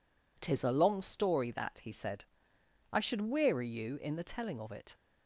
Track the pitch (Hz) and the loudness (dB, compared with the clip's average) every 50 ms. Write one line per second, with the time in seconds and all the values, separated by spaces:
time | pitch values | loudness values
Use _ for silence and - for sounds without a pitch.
0 | _ _ _ _ _ _ _ - - - 147 - - 127 127 143 165 202 208 190 | _ _ _ _ _ _ _ -8 -2 0 0 2 2 2 4 6 6 6 4 2
1 | 185 - - - 214 190 170 139 123 120 - 113 113 - - - - 110 107 - | 2 2 2 4 4 4 4 2 2 0 -2 -4 -4 -4 -6 -8 -10 -10 -8 -4
2 | - 104 101 104 - _ _ _ _ _ _ _ _ _ _ _ _ _ - 214 | -4 -4 -4 -4 -10 _ _ _ _ _ _ _ _ _ _ _ _ _ -2 -2
3 | 214 - 254 202 208 220 262 311 302 262 165 123 123 120 113 113 110 113 139 - | 0 0 -2 -2 -2 -2 0 2 4 4 2 2 -2 -4 -4 -4 -4 -4 -6 -4
4 | - 147 151 165 170 - - - 233 220 156 110 110 107 104 - - - - _ | -4 -4 -4 -4 -4 -6 -8 -6 -6 -6 -6 -8 -8 -10 -12 -10 -10 -12 -12 _
5 | _ _ _ _ _ | _ _ _ _ _